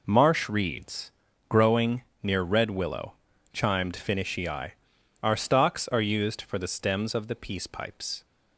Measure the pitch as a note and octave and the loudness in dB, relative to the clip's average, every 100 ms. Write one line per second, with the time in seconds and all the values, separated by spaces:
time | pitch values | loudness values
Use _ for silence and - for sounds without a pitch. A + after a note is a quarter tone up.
0 | - G#2+ D3+ D#3+ - G#2+ F#2 C2 - - | 4 6 6 4 -2 -2 -2 -4 -12 -14
1 | - _ _ _ _ A2 A2 A#2 A#2 A#2+ | -14 _ _ _ _ 4 6 4 0 -4
2 | _ _ G2+ F#2+ F2 G#2 A2 F#2+ E2+ A1+ | _ _ -2 0 2 2 2 0 -2 -4
3 | G1+ - _ _ _ - A2 F#2+ F#2 F2 | -8 -14 _ _ _ -2 0 2 -2 -4
4 | - G2 F#2+ - F2 C#2+ D#2+ - _ _ | -4 -2 -2 -4 -4 -6 -8 -14 _ _
5 | _ _ G#2+ G#2+ - C3+ D#3 - - A#2+ | _ _ 0 0 2 4 4 0 -2 0
6 | G#2+ G#2+ G#2 - - G2 F2+ - G2+ G2 | 0 0 -2 -4 -6 -6 -4 -4 -2 -2
7 | A2 A2+ G#2+ A#2 - F#2 - - - _ | -2 -4 -6 -10 -8 -10 -8 -10 -12 _
8 | - - _ _ _ | -12 -12 _ _ _